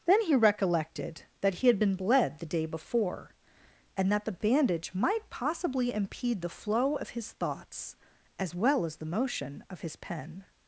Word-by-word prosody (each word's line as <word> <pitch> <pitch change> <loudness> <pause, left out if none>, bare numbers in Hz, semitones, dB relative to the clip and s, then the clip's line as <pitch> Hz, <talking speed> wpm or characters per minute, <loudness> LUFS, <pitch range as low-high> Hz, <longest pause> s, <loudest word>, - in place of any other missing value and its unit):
Then 385 +6 +7
he 330 -10 +3
recollected 175 - +2 0.2
that 195 -2 +3
he 255 - +1
had 235 -5 +7
been 200 -3 +3
bled 190 - +3
the 170 - -7
day 160 0 -1
before, 180 +6 -2 0.6
and 190 0 +2
that 210 0 +1
the 220 - -1
bandage 210 - +2
might 410 - 0
possibly 265 -4 -1
impede 210 +1 -2
the 175 - -3
flow 235 - 0
of 295 - -4
his 235 -2 -6
thoughts - - -5 0.4
as 185 -3 -3
well 250 +3 +3
as 155 -2 -5
the 155 - -9
motion 160 - -3
of 185 -5 -11
his 165 -3 -6
pen. 170 +2 -8
200 Hz, 175 wpm, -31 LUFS, 170-245 Hz, 0.6 s, Then